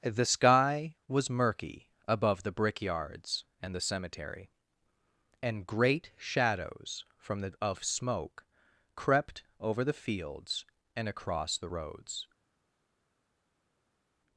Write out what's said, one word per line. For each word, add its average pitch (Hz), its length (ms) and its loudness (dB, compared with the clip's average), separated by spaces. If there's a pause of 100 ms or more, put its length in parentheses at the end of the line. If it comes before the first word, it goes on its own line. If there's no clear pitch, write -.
The 117 220 2
sky 139 720 6 (140)
was 135 200 0
murky 120 600 -2 (180)
above 104 360 2
the 98 100 -4
brickyards 90 880 -2 (180)
and 92 140 -6
the 90 80 -4
cemetery, 92 680 -6 (920)
and 110 240 -4
great 123 540 2
shadows - 840 -2 (120)
from 101 240 -4
the 95 220 -6
of 98 200 0
smoke - 600 -4 (500)
crept - 500 2 (140)
over 110 240 0
the 143 120 0
fields 87 720 -6 (280)
and 113 140 -2
across 82 480 -2
the 85 140 -6
roads. - 580 -8 (2000)